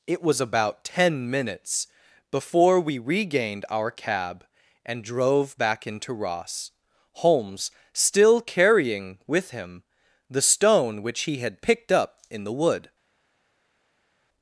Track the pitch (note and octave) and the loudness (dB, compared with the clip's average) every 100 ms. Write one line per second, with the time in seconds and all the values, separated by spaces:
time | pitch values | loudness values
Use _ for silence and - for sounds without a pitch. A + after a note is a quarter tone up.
0 | - F3 E3+ B2+ B2 A2+ G#2+ - - - | -6 -2 0 0 0 0 0 -4 -6 0
1 | F3+ D3 A#2+ C3+ A#2+ F2+ - - - _ | 2 0 -4 -4 -4 -8 -8 -8 -8 _
2 | _ _ _ C#3 - E3+ F3+ F#3 D#3 C3+ | _ _ _ -6 0 4 6 4 0 -6
3 | A2+ F#3 G3 C#3+ A2 G2+ - A2 A2+ - | -2 -2 0 -2 -2 -6 -6 -4 -4 -6
4 | - G2+ F2+ F2+ _ _ _ _ - A#2+ | -4 -4 -4 -10 _ _ _ _ -12 -10
5 | G#2+ A#2+ C3 C#3+ C#3 - A2 A2 A#2+ G#2+ | -8 0 2 2 0 -2 -2 -2 -6 -10
6 | - A2+ G2 F2 F#2 - - _ _ _ | -10 -6 -6 -6 -10 -12 -12 _ _ _
7 | _ - E3+ D3 G2+ F#2+ - _ _ - | _ 0 4 4 0 -10 -12 _ _ -2
8 | - G3 G#3+ A#3 A3+ - F#3+ A3+ B2+ G#2 | 0 6 6 6 2 2 4 4 2 -4
9 | F#2+ F#2+ - D#3+ F#3 A#2+ F2+ F2+ _ _ | -8 -16 -2 -2 -2 -12 -12 -16 _ _
10 | _ _ _ B2+ - - G#3 G#3 A#2+ G#2+ | _ _ _ 0 2 4 6 4 2 -4
11 | A2 A#2 - C#3 A#2+ F#2+ - A3+ - F#3 | -8 -6 -6 -4 -6 -4 0 0 2 0
12 | G#2 _ _ A2 G2+ B2+ E3 G2 - _ | 0 _ _ -10 -8 -2 0 0 -8 _
13 | _ _ _ _ _ _ _ _ _ _ | _ _ _ _ _ _ _ _ _ _
14 | _ _ _ _ | _ _ _ _